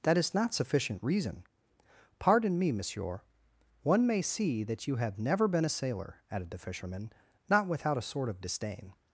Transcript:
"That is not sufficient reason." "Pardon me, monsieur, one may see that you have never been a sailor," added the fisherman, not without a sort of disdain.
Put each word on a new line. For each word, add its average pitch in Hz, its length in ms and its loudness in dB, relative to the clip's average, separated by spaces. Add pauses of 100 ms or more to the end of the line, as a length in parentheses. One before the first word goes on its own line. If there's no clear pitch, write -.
"That 165 140 4
is 170 160 0
not 226 200 0
sufficient - 500 0
reason." 135 400 -2 (760)
"Pardon 208 380 4
me, 180 140 2
monsieur, 92 500 -4 (640)
one 208 220 4
may 220 160 2
see 139 420 0
that 110 240 -4
you 139 100 0
have 107 200 -2
never 160 300 2
been 170 180 2
a 156 40 0
sailor," 123 600 -4
added 92 200 -4
the 90 80 -8
fisherman, 92 540 -8 (360)
not 208 180 4
without 151 320 0
a 113 40 -2
sort 131 280 -4
of 92 120 -8
disdain. 101 520 -8 (200)